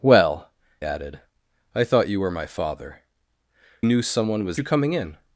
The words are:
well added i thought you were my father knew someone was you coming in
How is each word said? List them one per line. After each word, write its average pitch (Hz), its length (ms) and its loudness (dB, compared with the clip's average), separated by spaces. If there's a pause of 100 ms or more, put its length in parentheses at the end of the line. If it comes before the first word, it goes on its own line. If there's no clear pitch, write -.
well 92 480 4 (340)
added 73 380 -8 (520)
i 120 120 0
thought 113 240 2
you 101 100 -2
were 95 120 -2
my 82 160 -6
father 76 560 -8 (800)
knew 117 200 2
someone 110 420 -2
was 90 160 -6
you 143 60 -6
coming 147 300 0
in 92 240 -8 (180)